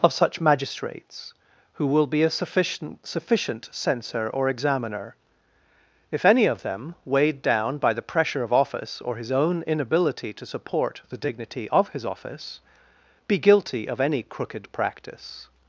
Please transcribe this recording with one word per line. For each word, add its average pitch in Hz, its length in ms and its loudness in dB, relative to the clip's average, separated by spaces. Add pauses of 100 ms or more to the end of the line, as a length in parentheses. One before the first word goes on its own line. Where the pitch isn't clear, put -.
Of 165 100 4
such - 280 0
magistrates, - 920 -2 (380)
who 147 120 -2
will 147 220 4
be 151 160 2
a 160 80 2
sufficient - 720 -4
sufficient - 680 -2
censor 120 560 -2
or 135 220 0
examiner, 120 680 -2 (920)
if - 160 -2
any 220 220 8
of 117 160 -2
them, 113 320 -6 (100)
weighed 139 380 2
down 117 340 2
by 123 160 2
the 110 80 -4
pressure 156 400 0
of 113 100 -2
office 123 500 0
or 120 160 -4
his 117 140 -8
own 165 360 2
inability 151 680 0
to - 120 -14
support - 680 -4
the 123 80 -8
dignity 117 500 -6
of 190 220 2
his 117 160 -8
office, - 560 -10 (680)
be 202 100 2
guilty 190 520 4
of 117 100 -4
any 139 220 2
crooked - 500 -10
practice? - 800 -6 (180)